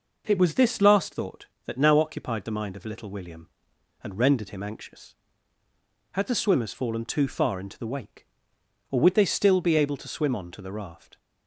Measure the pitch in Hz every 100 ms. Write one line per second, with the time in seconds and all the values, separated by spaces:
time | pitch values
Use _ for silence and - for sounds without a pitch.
0 | _ _ - 185 180 196 254 - 202 208
1 | - - 98 - - _ - 123 151 151
2 | 151 - - 110 107 107 104 92 107 104
3 | 104 101 87 82 82 _ _ _ _ _
4 | 113 95 131 131 104 95 101 110 - -
5 | - _ _ _ _ _ _ _ _ _
6 | _ - 202 233 - 156 110 - 120 113
7 | 117 - 139 - 139 95 95 - 113 135
8 | 107 - _ _ _ _ _ _ _ 131
9 | 156 214 202 - 196 190 175 156 143 143
10 | - - 151 113 87 85 92 104 92 85
11 | _ - _ _